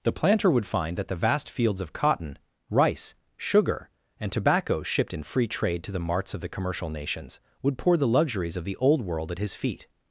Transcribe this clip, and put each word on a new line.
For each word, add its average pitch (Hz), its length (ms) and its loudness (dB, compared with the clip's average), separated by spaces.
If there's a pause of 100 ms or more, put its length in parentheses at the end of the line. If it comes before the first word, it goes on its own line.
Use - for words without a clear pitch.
The - 80 2
planter 208 380 4
would 123 160 4
find 85 320 -2
that 98 120 -4
the 92 60 0
vast 113 340 0
fields 104 320 0
of 85 120 -6
cotton, 82 460 -2 (300)
rice, 120 440 2 (240)
sugar, - 520 0 (300)
and 104 120 -4
tobacco 117 520 2
shipped - 300 -2
in 78 100 -6
free 123 240 0
trade 87 360 -2
to - 80 -6
the 95 80 -2
marts 85 340 -2
of 90 80 -6
the 85 80 -6
commercial 92 400 -4
nations 78 500 -6 (220)
would 135 160 -2
pour 175 200 2
the 143 100 2
luxuries 110 500 0
of 85 80 -6
the 98 120 -4
Old 143 240 4
World 82 300 -4
at 87 80 -4
his 101 140 -2
feet. - 340 -6 (240)